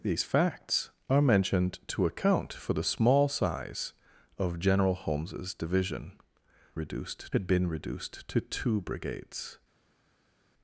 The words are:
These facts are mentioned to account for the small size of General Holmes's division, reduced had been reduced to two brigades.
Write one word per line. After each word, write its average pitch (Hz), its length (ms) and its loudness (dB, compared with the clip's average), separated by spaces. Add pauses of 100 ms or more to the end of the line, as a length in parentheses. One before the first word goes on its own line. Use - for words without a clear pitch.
These 87 200 0
facts - 640 0 (220)
are 143 100 6
mentioned 95 560 4 (120)
to - 180 2
account 156 460 0
for - 200 -4
the 85 100 0
small 135 440 4
size - 680 -4 (460)
of 87 180 0
General 95 380 4
Holmes's 78 580 -4
division, 90 640 -2 (560)
reduced - 600 -6
had 95 180 -2
been 90 180 4
reduced - 640 -6
to 123 100 0
two 110 420 -2
brigades. - 760 -8 (1040)